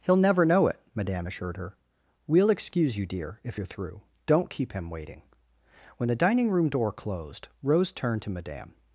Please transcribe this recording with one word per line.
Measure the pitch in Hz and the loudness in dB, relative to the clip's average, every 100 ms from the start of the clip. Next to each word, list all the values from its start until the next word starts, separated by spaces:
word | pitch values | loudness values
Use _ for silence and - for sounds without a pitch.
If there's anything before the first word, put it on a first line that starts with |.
"He'll | - 190 | 4 4
never | 190 180 | 6 4
know | 160 185 135 | 4 6 4
it," | - _ | 0 _
Madame | 107 95 92 | -4 -2 -2
assured | 87 - 90 87 | -4 -6 -8 -8
her. | 92 _ _ _ _ _ - | -10 _ _ _ _ _ 2
"We'll | 165 208 | 4 4
excuse | 196 - 180 151 104 | 0 0 0 0 0
you | |
dear, | 95 95 78 107 | -4 -4 -8 -10
if | - 104 | -10 -8
you're | 92 | -8
through. | - 87 85 _ _ - | -8 -10 -10 _ _ 2
Don't | 156 - | 2 2
keep | - 127 | -6 -6
him | 95 85 | -6 -6
waiting." | 82 78 80 _ _ _ _ _ - - - | -8 -10 -16 _ _ _ _ _ -20 -20 -4
When | 120 | -2
the | 117 | 2
dining | 175 240 233 | 2 4 2
room | 180 160 | 2 2
door | 131 110 | 0 -2
closed, | - 107 90 76 - - _ | -2 -6 -6 -8 -14 -20 _
Rose | 135 165 185 | 2 2 2
turned | - 123 113 | -2 -2 -2
to | - | -4
Madame. | 90 85 69 53 _ _ | -6 -8 -12 -14 _ _